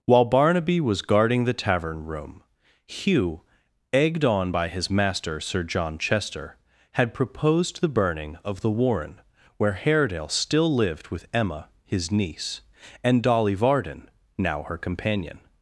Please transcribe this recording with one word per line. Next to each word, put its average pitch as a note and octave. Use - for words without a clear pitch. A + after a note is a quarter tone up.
While A#2+
Barnaby D#3+
was G#2+
guarding A2+
the B2
tavern E2
room, D#2
Hugh, G2
egged D#3
on F#2+
by E2+
his F#2
master, G2
Sir F2+
John E2
Chester, -
had B2
proposed D#3
the F3
burning E2
of G2+
The A2+
Warren, G#2
where G#2
Haredale G2
still D#3+
lived F#2+
with -
Emma, F2
his F2
niece, G2
and B2
Dolly A2+
Varden, G2
now D#2
her E2+
companion. F2+